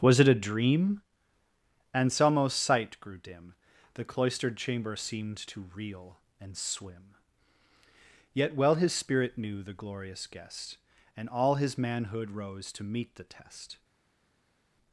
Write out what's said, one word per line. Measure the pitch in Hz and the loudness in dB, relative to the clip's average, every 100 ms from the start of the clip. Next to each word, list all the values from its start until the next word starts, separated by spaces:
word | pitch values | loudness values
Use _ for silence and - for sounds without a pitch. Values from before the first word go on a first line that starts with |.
Was | 127 127 | 8 10
it | 135 | 8
a | |
dream? | 117 101 107 123 151 190 202 _ _ _ _ _ _ _ _ _ | 8 2 0 2 4 2 0 _ _ _ _ _ _ _ _ _
Anselmo's | 131 131 - 151 147 135 | 0 2 4 4 6 2
sight | - - 127 110 - | 0 2 2 2 -12
grew | 101 92 | -16 -14
dim; | 95 87 87 _ _ _ _ | -14 -16 -18 _ _ _ _
The | - | -12
cloistered | 113 - 127 - 127 107 | -6 0 0 2 -4 -4
chamber | - 120 110 104 | -4 -4 -4 -8
seemed | - 110 107 104 - | -8 -6 -6 -10 -12
to | - 92 | -12 -12
reel | 90 107 92 90 90 _ _ | -10 -10 -10 -16 -20 _ _
and | 95 | -16
swim; | 90 - - 98 90 98 101 _ _ _ _ _ _ _ _ - - _ | -10 -8 -8 -10 -16 -20 _ _ _ _ _ _ _ _ _ -20 -20 _
Yet | 131 147 | -2 0
well | 143 139 | 2 4
his | 160 175 | 4 2
spirit | - - 131 123 - | 0 0 0 0 -4
knew | 107 101 | -8 -8
the | 95 | -10
glorious | 92 104 98 95 90 - | -12 -10 -10 -10 -12 -14
guest. | 90 82 - - - _ _ _ - | -14 -16 -14 -14 -16 _ _ _ -12
And | 113 | -8
all | 123 135 | 2 4
his | 139 143 131 | 4 0 0
manhood | 120 120 107 113 107 | -2 -2 -4 -6 -6
rose | 101 101 98 95 | -8 -10 -10 -14
to | - | -10
meet | 101 117 120 | -6 -4 -6
the | - | -12
test. | - - - - - - _ _ _ _ _ _ _ _ _ _ _ | -18 -20 -20 -20 -18 -20 _ _ _ _ _ _ _ _ _ _ _